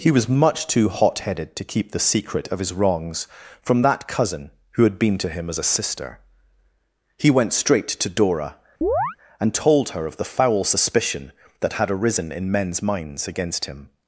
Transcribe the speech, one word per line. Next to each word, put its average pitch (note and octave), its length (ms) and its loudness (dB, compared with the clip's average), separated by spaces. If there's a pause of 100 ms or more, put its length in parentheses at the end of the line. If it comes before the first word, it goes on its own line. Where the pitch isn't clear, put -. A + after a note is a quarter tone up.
He E3 80 6
was B2 180 4
much C#3 380 2
too G#2+ 240 2
hot - 300 2
headed - 380 -6
to - 160 -10
keep - 200 -2
the - 140 -2
secret - 420 -2
of F#2+ 100 -4
his F#2 140 -4
wrongs F2 560 0 (320)
from B2 220 2
that C3+ 260 0
cousin F2 440 -4 (240)
who A#2 100 6
had G2 120 2
been G#2+ 200 2
to F#2+ 100 -4
him E2+ 220 -6
as D#2+ 100 -6
a - 120 -2
sister. C2+ 500 -6 (960)
He D3+ 120 4
went B2+ 240 4
straight - 360 2
to - 200 -4
Dora, F2 460 0 (840)
and - 140 0
told D3 360 2
her D#2+ 180 -6
of D2+ 80 -10
the - 160 -6
foul A2+ 320 2
suspicion - 680 -2 (280)
that E2+ 140 -2
had G2+ 180 -2
arisen G2 400 -2
in F#2+ 220 -4
men's F#2 280 -2
minds E2+ 460 -4
against F2 380 -6
him. C#2+ 240 -14 (180)